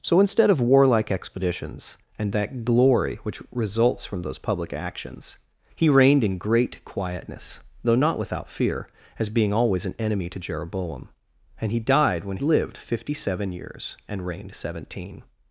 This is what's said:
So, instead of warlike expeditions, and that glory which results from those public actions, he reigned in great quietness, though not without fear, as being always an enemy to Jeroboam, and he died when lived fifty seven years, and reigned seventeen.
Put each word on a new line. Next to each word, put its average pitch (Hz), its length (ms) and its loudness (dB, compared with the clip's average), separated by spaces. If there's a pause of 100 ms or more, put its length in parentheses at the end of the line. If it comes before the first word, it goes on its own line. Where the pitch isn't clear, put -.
So, 170 160 4
instead 208 300 4
of 165 100 4
warlike 127 520 6
expeditions, - 840 -4 (200)
and 104 140 -2
that 113 340 -4
glory 117 580 4
which - 180 -6 (100)
results 113 520 0
from 90 200 -6
those 76 160 -6
public 87 340 -2
actions, - 640 -8 (380)
he 160 140 4
reigned 135 340 6
in 95 140 0
great 113 480 0
quietness, - 760 -6 (240)
though 117 120 4
not 147 220 2
without - 320 -4
fear, 92 380 -2 (320)
as 107 100 0
being 107 240 2
always 101 320 2
an 95 140 -4
enemy 104 320 -2
to - 80 -8
Jeroboam, 85 680 -6 (500)
and 107 120 -2
he 117 80 -2
died 113 460 2
when 98 160 -6
lived 139 360 0
fifty - 360 -6
seven 95 380 -4
years, 85 460 -12 (120)
and 95 160 -6
reigned 90 300 -8
seventeen. 87 680 -8 (280)